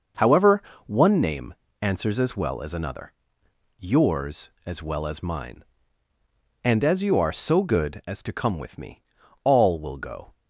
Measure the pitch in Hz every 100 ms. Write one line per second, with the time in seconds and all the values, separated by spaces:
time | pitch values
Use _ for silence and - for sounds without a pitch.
0 | _ - 113 156 202 202 - - - 107
1 | 180 202 87 71 60 - _ _ 104 95
2 | 110 107 127 104 73 65 76 82 76 64
3 | - _ _ _ _ _ _ _ 90 135
4 | 131 76 71 76 - _ - 87 78 76
5 | 76 76 87 78 60 - _ _ _ _
6 | _ _ _ _ _ _ 120 110 143 185
7 | 196 131 80 - - 170 185 98 76 -
8 | - 101 - - 117 85 65 - - -
9 | _ _ _ _ 135 131 101 82 76 69
10 | 64 50 50 _